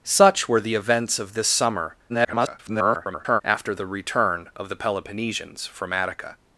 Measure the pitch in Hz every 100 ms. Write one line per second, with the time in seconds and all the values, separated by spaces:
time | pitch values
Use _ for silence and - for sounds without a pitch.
0 | - - 196 190 - 113 107 110 101 117
1 | 117 - 98 113 107 - 120 98 80 -
2 | _ 120 117 117 123 - - 110 104 117
3 | 98 - - 113 - 104 - 98 95 98
4 | 92 123 104 87 85 - 98 98 113 98
5 | 85 101 113 104 82 - - - 95 92
6 | 92 90 - - _